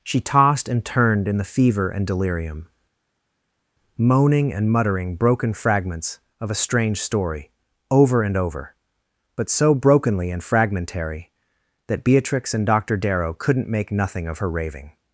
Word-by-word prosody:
She 135 - -1
tossed 140 +2 +3
and 120 -3 -2
turned 110 -6 +1
in 100 0 -1
the 100 - -2
fever 100 -2 +1
and 100 +1 -4
delirium, 85 -4 -4 1.3
moaning 140 +3 +3
and 105 +2 -1
muttering 95 -6 -1
broken 120 +2 +1
fragments 95 -7 -2 0.2
of 110 -1 -7
a 110 - -3
strange 110 -2 0
story, 85 -9 -4 0.4
over 130 -4 +5
and 100 -2 -3
over, 85 -7 -5 0.6
but - - -4
so 150 0 +5
brokenly 125 -9 +3
and 90 -1 -7
fragmentary 90 -7 -2 0.6
that - - -4
Beatrix 130 0 +2
and 110 -2 -1
Doctor 110 0 +1
Darrow 90 -5 -2
couldn't 130 - -1
make 105 -2 -4
nothing 95 -4 -3
of 80 -1 -8
her 95 - -3
raving. 80 -3 -8
105 Hz, 145 wpm, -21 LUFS, 90-120 Hz, 1.3 s, over